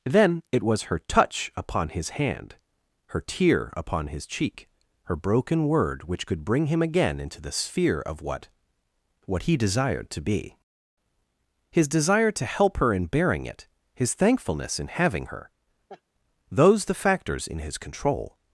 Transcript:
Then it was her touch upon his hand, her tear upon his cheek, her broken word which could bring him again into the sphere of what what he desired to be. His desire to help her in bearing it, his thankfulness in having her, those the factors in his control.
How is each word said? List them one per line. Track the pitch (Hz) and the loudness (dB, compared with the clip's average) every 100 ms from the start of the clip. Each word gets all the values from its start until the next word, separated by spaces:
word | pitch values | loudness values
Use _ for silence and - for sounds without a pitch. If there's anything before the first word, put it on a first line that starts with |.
Then | - 196 196 170 _ | 4 6 6 2 _
it | 123 | 0
was | 104 107 | 2 0
her | - 82 | 0 -6
touch | - - - - - | 2 2 4 -2 -8
upon | - - 104 82 | -8 -4 -2 -2
his | 87 80 | -4 -6
hand, | - 139 71 - - _ _ _ _ _ | -4 -4 -4 -10 -20 _ _ _ _ _
her | - | -6
tear | - - 180 92 57 - | -6 2 4 4 0 -8
upon | - 82 73 | -4 -4 -4
his | 71 - | -8 -10
cheek, | - 143 - - _ _ _ | -4 -4 -6 -20 _ _ _
her | - 80 | -6 -4
broken | 95 117 - 165 147 | 2 0 2 0 2
word | 156 82 67 | 2 0 -2
which | 76 90 - | -6 -6 -4
could | 85 | -6
bring | 76 127 156 | 0 0 2
him | 165 | 0
again | 165 170 120 71 | 0 2 0 -2
into | 71 - | -8 -10
the | 71 | -8
sphere | - - - 170 80 | -6 -6 0 0 0
of | - 78 | -4 -8
what | 71 67 - _ _ _ _ _ _ _ - | -6 -8 -10 _ _ _ _ _ _ _ -4
what | 90 | -2
he | - 156 | 0 2
desired | 104 107 135 67 - | 2 0 0 -4 -6
to | - | -6
be. | 76 101 - _ _ _ _ _ _ _ _ _ _ _ _ | -2 -4 -4 _ _ _ _ _ _ _ _ _ _ _ _
His | 175 151 | 0 2
desire | 156 151 208 220 | 2 2 2 2
to | 214 | -2
help | 120 - 196 - | -6 2 2 4
her | 127 | 2
in | 95 87 | 2 2
bearing | 143 175 82 64 | 2 2 0 -4
it, | - - _ _ | -12 -20 _ _
his | _ 127 | _ -4
thankfulness | - 196 254 - 76 65 - | 2 4 4 0 -4 -4 -6
in | 71 | -6
having | - 170 78 64 | 0 0 0 -8
her, | - - _ _ _ _ - _ _ _ _ _ | -12 -16 _ _ _ _ -20 _ _ _ _ _
those | - 175 214 - | 6 6 6 0
the | |
factors | 185 202 - - 67 - | 0 0 0 -2 -6 -4
in | 80 | -8
his | 78 - | -8 -10
control. | 76 73 143 135 - _ _ | -12 -2 -2 -2 -6 _ _